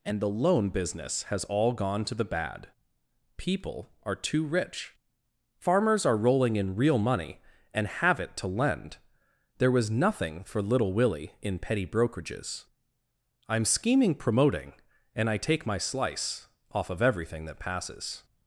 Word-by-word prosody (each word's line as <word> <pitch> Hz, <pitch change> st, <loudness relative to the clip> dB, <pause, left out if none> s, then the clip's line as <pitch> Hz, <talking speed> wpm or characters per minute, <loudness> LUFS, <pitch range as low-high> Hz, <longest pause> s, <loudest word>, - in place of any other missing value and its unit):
And 105 Hz, 0 st, -3 dB
the 105 Hz, 0 st, 0 dB
loan 110 Hz, -, +3 dB
business 90 Hz, -2 st, -3 dB
has -, -, -3 dB
all 110 Hz, +4 st, +2 dB
gone 100 Hz, -1 st, -2 dB
to -, -, -3 dB
the 115 Hz, -, -1 dB
bad, 80 Hz, -5 st, -6 dB, 0.7 s
people 190 Hz, +1 st, -5 dB
are 100 Hz, -2 st, -3 dB
too 150 Hz, +11 st, -1 dB
rich; 180 Hz, +5 st, -3 dB, 0.6 s
farmers 205 Hz, +3 st, +3 dB
are 115 Hz, -, +5 dB
rolling 125 Hz, +1 st, +4 dB
in 95 Hz, -2 st, -2 dB
real 140 Hz, +4 st, +4 dB
money 105 Hz, -, -1 dB, 0.3 s
and 110 Hz, -2 st, -2 dB
have -, -, +5 dB
it -, -, -7 dB
to -, -, -4 dB
lend. 95 Hz, -, -1 dB, 0.6 s
There 125 Hz, 0 st, +5 dB
was 120 Hz, -4 st, +3 dB
nothing 110 Hz, -, 0 dB
for 105 Hz, 0 st, -3 dB
little 110 Hz, -2 st, +2 dB
Willie 120 Hz, -1 st, +1 dB
in 95 Hz, -4 st, -4 dB
petty 95 Hz, +1 st, -3 dB
brokerages. 115 Hz, -5 st, -2 dB, 0.8 s
I'm 110 Hz, 0 st, +1 dB
scheming 230 Hz, -, +5 dB
promoting 120 Hz, -, +2 dB, 0.4 s
and 110 Hz, 0 st, +1 dB
I 105 Hz, -, +1 dB
take 155 Hz, +2 st, 0 dB
my 100 Hz, -4 st, -2 dB
slice -, -, -2 dB, 0.2 s
off -, -, -3 dB
of -, -, -6 dB
everything 80 Hz, -2 st, +1 dB
that 75 Hz, -, -12 dB
passes." 90 Hz, 0 st, -6 dB
110 Hz, 155 wpm, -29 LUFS, 95-130 Hz, 0.8 s, are